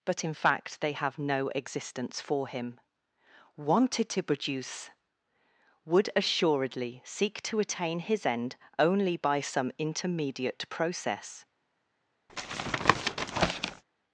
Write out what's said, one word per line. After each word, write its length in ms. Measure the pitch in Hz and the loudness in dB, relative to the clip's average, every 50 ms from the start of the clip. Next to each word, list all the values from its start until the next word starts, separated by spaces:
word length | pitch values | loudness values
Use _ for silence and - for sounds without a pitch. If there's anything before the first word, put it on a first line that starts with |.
| _ | _
But 180 | - 180 - - | -2 -2 0 -2
in 100 | 160 151 | -4 -2
fact 480 | - - 160 139 - _ - - - | 4 4 4 4 4 _ -12 -6 -4
they 120 | - 151 | -2 -2
have 280 | 143 - 151 139 - 151 | -2 0 -2 -2 -2 -2
no 300 | 143 143 139 135 135 135 | 0 0 2 0 0 0
existence 720 | - 147 123 - - 143 - - - - 123 113 - - | -2 -4 -6 -4 -8 -6 -8 -6 -6 -6 -6 -4 -6 -10
for 260 | - - 151 139 135 | -4 -2 -2 -2 -2
him; 320 | 127 - 127 120 120 120 - _ _ _ _ _ _ _ _ _ _ - - - _ _ | -4 -6 -8 -8 -8 -10 -14 _ _ _ _ _ _ _ _ _ _ -20 -20 -20 _ _
wanted 520 | - 147 143 165 220 262 240 - - 220 - | -6 2 4 6 6 6 4 2 -2 -2 0
to 140 | - 196 156 | 0 -2 2
produce 680 | - 147 139 - 151 139 131 127 - - - - - - _ _ _ _ _ _ _ _ _ _ _ _ _ _ _ _ _ _ | 0 0 0 0 -4 -4 -4 -6 -8 -12 -12 -14 -16 -18 _ _ _ _ _ _ _ _ _ _ _ _ _ _ _ _ _ _
would 240 | 160 165 185 208 - - | 4 4 6 6 6 0
assuredly 880 | 202 185 - - - 185 165 151 135 131 127 - 135 123 120 120 127 - | 0 0 2 0 4 4 4 4 4 2 -2 -2 -4 -6 -6 -6 -12 -16
seek 380 | - - - 202 214 _ - - | -14 -2 -2 -2 -2 _ -6 -8
to 160 | - - 214 | -2 0 0
attain 400 | 202 - - - 180 160 165 170 | 0 0 -2 -2 -2 -2 -2 -2
his 260 | 165 - 220 208 - | 0 0 0 2 2
end 300 | 139 120 117 120 127 - _ - - - | 0 0 0 -2 -4 -6 _ -20 -8 2
only 400 | - 151 165 190 202 202 180 175 | 4 4 6 6 4 4 2 0
by 240 | 156 - 143 143 143 | 0 2 2 2 2
some 300 | 135 - - 143 127 123 - - | 0 0 -2 0 0 0 -2 -2
intermediate 840 | 156 156 156 - - 180 175 165 151 135 123 - 127 120 - _ - _ | -2 -2 -2 -2 -2 -2 0 0 0 -2 -2 -2 -2 -4 -2 _ -10 _
process. 760 | - - 165 170 180 - - 123 101 - - - - - - _ _ _ _ _ _ _ _ _ _ _ _ _ _ _ _ _ - - - - - - - - - - - - - - - - - - - - - - - - - - - - - - _ _ _ _ _ _ | -2 -2 -2 -2 -2 -2 -2 -4 -4 -4 -6 -16 -18 -18 -20 _ _ _ _ _ _ _ _ _ _ _ _ _ _ _ _ _ -12 -12 -10 -8 -8 -6 -2 -2 -2 4 4 4 4 4 -2 -4 -2 -4 -6 -4 2 2 2 2 2 -4 -6 -8 -8 -14 _ _ _ _ _ _